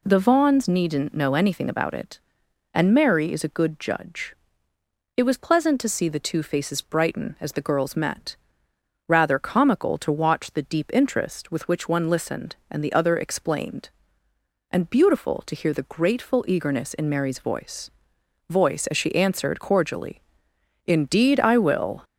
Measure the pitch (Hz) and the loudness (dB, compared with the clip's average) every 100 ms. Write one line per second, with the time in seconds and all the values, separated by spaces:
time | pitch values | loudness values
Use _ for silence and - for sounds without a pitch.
0 | 202 196 196 269 285 277 - 180 175 147 | 4 4 6 6 6 4 2 0 0 -2
1 | 139 156 139 139 202 170 - - - - | -2 -2 0 2 0 0 -4 -2 -4 -4
2 | - - _ _ _ _ _ - 185 247 | -10 -18 _ _ _ _ _ 0 4 6
3 | 302 165 156 156 156 - 160 156 - - | 4 2 0 -2 -4 0 -2 -2 -6 -6
4 | - - - _ _ _ _ _ _ _ | -8 -12 -12 _ _ _ _ _ _ _
5 | _ - 247 254 - 339 320 269 220 - | _ -2 0 -2 2 2 4 0 -2 -2
6 | 170 147 - 165 151 143 143 143 - 156 | -2 -4 -4 -4 -2 -4 -4 -10 -4 0
7 | 165 - - 151 156 - 143 143 135 - | 0 -2 -10 -8 -6 -6 -2 -2 -2 -2
8 | 151 - - - _ _ _ _ _ _ | -4 -6 -14 -18 _ _ _ _ _ _
9 | - 165 156 135 - 233 277 208 - - | 2 4 4 2 0 2 4 2 -2 -4
10 | - 147 160 160 - 156 143 156 - 247 | -2 0 0 0 -2 -6 -4 -4 0 0
11 | 285 - - - - 160 - 175 - 170 | 2 0 -4 -10 -8 -8 -4 -4 0 -2
12 | 165 170 - - 156 - _ 151 151 - | 0 -2 -2 -10 -10 -16 _ -6 0 0
13 | 170 170 - - - 151 - - - _ | 2 0 -4 -6 -4 -4 -4 -10 -16 _
14 | _ _ _ _ _ _ _ 185 170 247 | _ _ _ _ _ _ _ -4 0 4
15 | 370 294 - - - - 160 147 131 - | 4 4 -2 -6 -8 -4 -4 -4 -8 -2
16 | 175 240 - 254 - 180 147 135 - - | 0 0 -2 -2 0 -2 0 -4 -4 -6
17 | 151 143 139 127 127 60 - - - _ | -2 -2 -4 -4 -6 -6 -8 -14 -16 _
18 | _ _ _ _ _ 180 165 156 - 147 | _ _ _ _ _ 2 2 0 -4 -4
19 | - - 190 - - - - 196 156 - | -2 0 0 0 -4 -4 0 2 2 -6
20 | - - _ _ _ _ _ _ - 165 | -10 -14 _ _ _ _ _ _ 0 0
21 | 143 202 262 277 220 240 170 - 92 - | 2 2 4 4 4 4 2 0 -4 -8
22 | - | -16